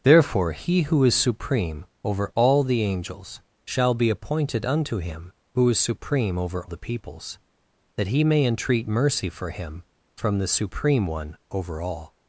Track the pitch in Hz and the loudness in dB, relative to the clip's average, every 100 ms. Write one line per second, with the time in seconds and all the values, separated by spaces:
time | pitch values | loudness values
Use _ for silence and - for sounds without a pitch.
0 | 131 165 - 101 85 73 - 180 147 156 | 10 8 8 0 -2 -4 -2 0 2 4
1 | 131 - 127 113 - 131 85 76 - _ | 4 4 0 -2 -2 -2 -2 -6 -12 _
2 | 104 98 101 - 123 143 131 123 104 92 | -4 -2 -2 2 4 4 2 0 0 -2
3 | 87 - - - _ _ - - 127 117 | -6 -10 -14 -18 _ _ -6 0 0 2
4 | 117 104 - 156 143 110 113 151 147 104 | 0 0 -4 -2 -2 -2 -2 -2 -2 -4
5 | 85 80 87 _ _ 127 123 113 - 113 | -4 -8 -14 _ _ 0 2 2 -2 -4
6 | - 139 107 90 90 90 - 85 - 120 | -2 -2 0 -2 -2 -4 -8 -12 -8 -8
7 | - 78 - - _ _ _ _ _ - | -8 -14 -16 -16 _ _ _ _ _ -4
8 | 95 135 156 151 131 113 - 120 113 110 | 0 2 4 4 2 0 0 0 2 2
9 | 143 - 92 - 87 85 82 80 - _ | 2 0 -6 -6 -8 -6 -10 -10 -16 _
10 | _ - 107 101 95 - 104 - 147 139 | _ -4 0 0 0 -2 -2 -2 2 2
11 | 90 80 78 80 _ 95 87 80 87 80 | 0 -4 -8 -12 _ -6 -4 -6 -6 -6
12 | 73 _ | -10 _